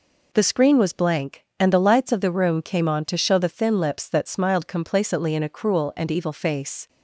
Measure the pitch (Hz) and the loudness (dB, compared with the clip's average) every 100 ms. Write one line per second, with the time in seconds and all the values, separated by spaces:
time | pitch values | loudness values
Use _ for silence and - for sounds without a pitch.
0 | _ _ _ - 202 - 269 285 190 - | _ _ _ -2 0 2 4 4 2 0
1 | 175 160 139 - _ _ 190 185 196 240 | 0 0 -4 -12 _ _ 2 4 4 2
2 | 262 208 185 180 180 160 - 180 165 151 | 2 -2 0 0 0 0 -2 -2 0 -2
3 | 151 175 - 185 175 - 220 208 156 - | -4 -4 2 2 2 -2 0 0 0 -4
4 | - 156 - - 185 185 - 175 165 196 | -2 -4 -2 -4 0 -2 -2 -6 -2 -2
5 | 208 160 160 156 151 - 220 185 147 - | 0 -2 -2 -2 -4 -4 0 0 -2 -4
6 | 160 160 165 151 165 147 143 - - _ | -4 -2 -4 -4 -4 -4 -6 -12 -16 _